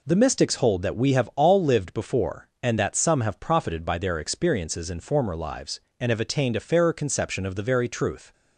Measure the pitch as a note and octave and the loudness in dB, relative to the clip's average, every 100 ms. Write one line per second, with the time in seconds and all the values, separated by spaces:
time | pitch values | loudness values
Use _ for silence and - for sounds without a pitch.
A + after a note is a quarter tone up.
0 | - F#3 C4 - D#3 - B2 F#2 F#2 F2+ | 2 4 4 4 0 4 2 2 -2 0
1 | C#3 C3 A2+ - D#3+ G3 D#3 A#2 F2+ - | 2 2 0 2 4 4 4 2 2 -8
2 | - C3 E2+ - - _ B2 A2+ G2 - | -2 -2 -2 -4 -16 _ -2 0 0 0
3 | - D3+ A2 - - D#3+ - E2 E2+ E2+ | 0 0 0 -4 -2 0 0 -6 -4 -2
4 | F#2 E2 D#2 - E3+ A#2+ D#2 F2+ E2+ F2 | -2 -4 -6 -2 0 0 -4 -8 -6 -8
5 | - D3 A#2 E2 D#2 B1 D2 - _ _ | -2 0 0 -4 -6 -8 -12 -14 _ _
6 | B2 A2 A2+ - C3 G#2 - E3+ E3+ D#3+ | -2 0 -2 -2 0 -2 0 2 2 0
7 | D3 - F2 - F#2+ F#2+ G#2+ B2+ A#2+ - | -4 -2 -4 -4 -4 -4 -2 0 -2 -2
8 | A#2+ C2 - _ _ | -4 -4 -16 _ _